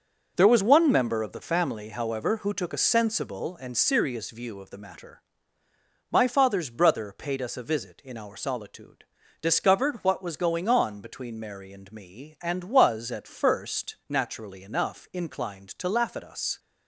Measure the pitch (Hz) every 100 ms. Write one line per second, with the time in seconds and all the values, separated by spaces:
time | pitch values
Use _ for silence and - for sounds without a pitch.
0 | _ _ _ - 196 240 202 294 330 151
1 | 120 113 107 110 - 170 165 110 107 107
2 | 117 110 139 220 202 196 175 - - 226
3 | 226 - 127 98 143 180 127 123 - 262
4 | 156 117 - 110 120 98 95 104 101 85
5 | 90 - _ _ _ _ _ _ _ _
6 | _ 190 247 285 262 202 139 117 170 120
7 | 104 - 147 135 123 - 120 151 98 -
8 | 135 113 104 101 139 123 104 - 101 98
9 | _ _ _ _ 165 - 190 190 277 254
10 | 185 190 180 151 175 170 190 247 113 104
11 | 98 - 123 113 107 98 95 98 98 107
12 | 92 98 151 156 170 180 180 254 156 113
13 | 117 110 - - 269 104 202 - - -
14 | _ 139 123 - 107 95 98 139 131 92
15 | - 185 170 - 113 98 95 - 180 226
16 | 233 117 85 82 - - _ _